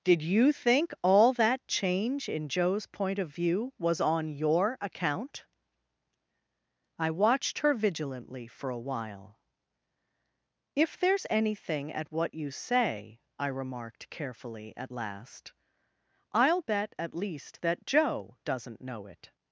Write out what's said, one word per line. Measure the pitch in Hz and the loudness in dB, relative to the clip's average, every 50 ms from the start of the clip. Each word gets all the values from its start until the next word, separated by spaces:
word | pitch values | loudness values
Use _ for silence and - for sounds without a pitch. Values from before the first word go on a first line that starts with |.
| _ | _
"Did | 180 175 160 151 | 6 4 4 4
you | 165 190 214 247 294 | 2 4 6 6 6
think | 285 - - 240 240 277 339 - - _ - | 4 4 2 4 4 4 2 0 -4 _ 4
all | 185 190 202 220 254 254 | 6 8 8 8 6 6
that | - 220 220 254 - _ | 4 2 2 2 0 _
change | - - - 208 180 180 185 214 240 277 285 - | -4 -4 0 0 2 2 2 0 -2 -2 -4 -4
in | - - 156 156 139 | -4 -4 -4 -2 -2
Joe's | - 180 175 180 190 208 - | 0 0 2 2 0 -2 -4
point | _ - - 202 185 196 202 | _ -6 -4 -2 -2 0 -2
of | 185 147 | -4 -4
view | - 170 175 170 170 202 233 262 _ | -4 -2 0 2 2 0 -2 -4 _
was | _ 170 170 170 156 | _ 0 0 2 2
on | 131 151 165 165 156 156 | 2 2 2 0 -2 -4
your | 147 139 156 151 156 170 190 220 254 - | -4 -2 2 2 4 4 2 0 -2 -4
account?" | - 190 _ - 180 156 147 165 247 294 - - - _ _ _ _ _ _ _ _ _ _ _ _ _ _ _ _ _ _ _ _ _ _ _ _ _ _ _ _ _ _ | -8 -8 _ -2 -2 -2 -2 -2 -6 -10 -12 -18 -20 _ _ _ _ _ _ _ _ _ _ _ _ _ _ _ _ _ _ _ _ _ _ _ _ _ _ _ _ _ _
I | - 165 160 | -2 -2 -2
watched | 160 170 202 220 247 277 - - - - | 2 4 4 4 4 2 0 -4 -4 0
her | - 294 277 | 2 2 2
vigilantly | 220 208 202 165 - 156 139 131 123 - - 127 127 117 | 4 2 0 0 0 -6 -4 -6 -8 -8 -10 -10 -10 -10
for | 117 - - - 131 | -12 -12 -6 -4 -4
a | 123 120 | -4 -2
while. | 120 135 131 117 113 110 101 98 98 98 104 _ _ _ _ _ _ _ _ _ _ _ _ _ _ _ _ _ _ _ _ _ _ _ _ _ _ _ _ | -4 -4 -4 -4 -4 -6 -8 -10 -14 -20 -20 _ _ _ _ _ _ _ _ _ _ _ _ _ _ _ _ _ _ _ _ _ _ _ _ _ _ _ _
"If | 277 320 - - | 2 2 2 2
there's | - 359 370 392 392 - - | 0 2 2 2 0 0 0
anything | - 220 220 214 214 - - - 160 143 139 151 | 0 2 2 0 -2 -4 -4 -4 -4 -2 -4 -4
at | - - 156 _ | -6 -6 -6 _
what | 156 160 165 160 - | -2 -2 -2 -2 -4
you | 160 151 143 | -6 -6 -6
say," | 131 - - - 247 254 233 165 113 104 104 104 113 _ _ _ _ | -6 -10 -4 0 0 0 2 0 -2 -6 -10 -14 -18 _ _ _ _
I | - 143 | -6 -4
remarked | 143 131 135 135 131 127 123 117 117 _ _ - _ | -4 -4 -4 -6 -6 -6 -8 -8 -10 _ _ -18 _
carefully | - - 151 127 120 - - 120 113 110 107 110 - | -10 -8 -8 -8 -8 -10 -12 -10 -10 -10 -12 -12 -10
at | - 127 - | -10 -10 -8
last, | 123 123 113 104 98 98 113 - - - _ - _ _ _ _ _ _ _ _ _ _ _ _ _ _ _ _ | -6 -6 -6 -6 -8 -10 -14 -16 -20 -20 _ -20 _ _ _ _ _ _ _ _ _ _ _ _ _ _ _ _
"I'll | - 220 254 302 339 370 | 2 2 4 4 2 0
bet | - - 214 202 208 - - | 0 -2 -2 -2 -4 -6 -6
at | - 165 165 - | -8 -8 -6 -4
least | 170 196 202 165 139 - - - - | -6 -4 -4 -6 -8 -10 -14 -14 -4
that | - 170 175 - _ | -2 -2 -2 -2 _
Joe | - - 294 320 247 147 110 98 - - _ _ | 0 2 2 2 2 -2 -4 -6 -10 -18 _ _
doesn't | - 135 123 - 120 113 - | -4 -4 -4 -4 -10 -14 -10
know | 127 131 123 110 98 | -10 -10 -10 -10 -10
it. | 101 87 _ - - _ _ _ _ | -14 -16 _ -20 -20 _ _ _ _